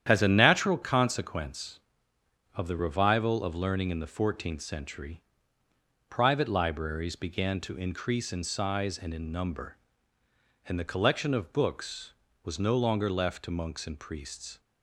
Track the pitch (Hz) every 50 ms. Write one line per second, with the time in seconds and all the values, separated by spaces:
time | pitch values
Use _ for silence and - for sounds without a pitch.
0 | _ - 110 101 107 98 98 104 117 147 180 - - 202 180 - - - - 127
1 | 127 117 - - 92 - - 82 76 71 71 - - - - - _ _ _ _
2 | _ _ _ _ _ _ _ _ _ _ _ - 87 85 90 82 87 82 73 95
3 | 98 101 110 113 110 117 113 113 - 90 85 87 92 95 95 95 95 90 87 82
4 | 78 - - - 110 107 98 - - 87 80 76 - - 82 76 71 - - -
5 | 69 76 82 - _ _ _ _ _ _ _ _ _ _ _ _ _ _ _ _
6 | _ _ - - 120 131 143 139 - 117 101 92 85 85 78 78 80 78 78 80
7 | 85 87 - - - 87 - - 95 95 95 92 - - - - 92 92 87 -
8 | - - 123 120 113 - 104 90 87 - - - 101 98 98 101 101 101 87 -
9 | - 87 82 80 82 80 80 87 92 90 80 - 64 - - _ _ _ _ _
10 | _ _ _ _ _ _ _ _ _ _ _ _ _ - 92 87 87 - - 92
11 | 101 127 151 - - 151 135 117 82 - - 147 135 92 73 - - - - -
12 | - - _ _ _ _ _ _ _ - 80 85 98 107 120 127 120 113 110 101
13 | 104 101 92 92 90 87 - - - - 87 82 82 82 76 - - 80 78 76
14 | - - 80 73 69 - - - - - - _ _ _ _ _